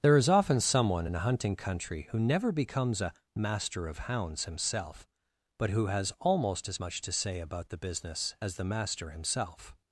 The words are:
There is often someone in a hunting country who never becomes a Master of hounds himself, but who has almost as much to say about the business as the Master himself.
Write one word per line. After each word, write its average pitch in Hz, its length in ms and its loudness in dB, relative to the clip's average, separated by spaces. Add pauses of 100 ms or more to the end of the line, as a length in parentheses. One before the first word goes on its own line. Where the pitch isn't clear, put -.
There 147 160 8
is 127 100 6
often 180 320 6
someone 101 460 4
in 85 100 -2
a 85 120 -2
hunting 113 320 2
country 87 540 -6
who 113 80 0
never 175 340 2
becomes 127 480 0
a 85 100 -2 (240)
Master 104 500 -2
of - 220 -8
hounds 92 380 -4
himself, 82 600 -6 (520)
but 107 140 0
who 107 160 2
has 98 320 -2
almost 135 500 0
as 92 120 -8
much 87 220 -6
to - 100 -8
say 92 280 -4
about 82 300 -8
the 87 80 -8
business 85 640 -6
as 98 180 -4
the 95 60 -4
Master 104 460 -4
himself. 82 680 -6 (160)